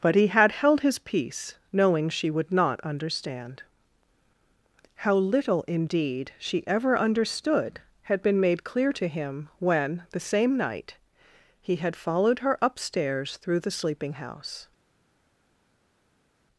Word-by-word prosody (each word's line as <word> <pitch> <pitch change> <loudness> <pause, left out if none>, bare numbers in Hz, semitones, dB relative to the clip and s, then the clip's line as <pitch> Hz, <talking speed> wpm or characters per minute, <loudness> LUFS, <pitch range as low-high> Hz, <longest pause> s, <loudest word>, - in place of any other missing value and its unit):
But 170 -1 +4
he 205 +1 +7
had 215 +1 +7
held 290 +3 +4
his 275 -3 +2
peace, 435 -1 -5 0.2
knowing 185 -6 +3
she 165 0 -1
would 160 +1 -3
not 180 -2 +2
understand. 145 -4 -6 1.3
How 200 -2 +1
little, 195 - +2
indeed, 160 -5 -2
she 180 - -3
ever 235 +6 +2
understood, 225 +7 0 0.2
had 200 -2 -1
been 200 -2 +3
made 180 -2 +2
clear 260 +3 0
to 185 - -3
him 150 -2 -7
when, 170 -2 0
the 180 - -5
same 220 +9 +1
night, - - -5 0.6
he 180 - -1
had 170 -1 -3
followed 195 +9 +1
her 270 +1 +1
upstairs 140 - -2
through 175 -2 -1
the 205 +3 -5
sleeping 150 -5 -4
house. - - -11
180 Hz, 130 wpm, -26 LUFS, 160-220 Hz, 1.3 s, he